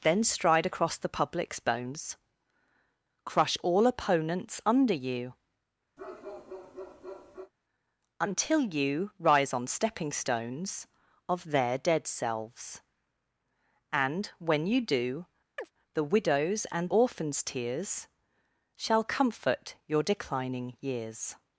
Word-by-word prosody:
Then 165 +8 +4
stride 165 -6 +5
across 165 -3 0
the - - -5
Public's - - -2
bones, 125 +6 -3 1.1
Crush - - +3
all 185 +5 +4
opponents 180 -8 0
under 225 -1 +5
you, 125 -3 -5 2.8
Until 295 +11 +2
you 155 - -1
"rise 145 -6 +5
on 125 -1 -2
stepping 175 - -2
stones 125 - -3 0.4
Of 180 0 -1
their 130 -5 +1
dead 160 +2 +1
selves"; 115 -1 -5 1.1
and, 145 +10 +1
when 165 -1 +1
you 250 +6 +3
do, 135 - -1 0.7
The 155 - +1
widow's 195 +1 +2
and 170 +1 -3
orphan's 170 - +2
tears 130 +9 -4 0.7
Shall 225 -1 +2
comfort 250 -1 0
your 150 0 +2
declining 130 -10 -3
years! 115 -5 -6
160 Hz, 95 wpm, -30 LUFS, 130-195 Hz, 2.8 s, stride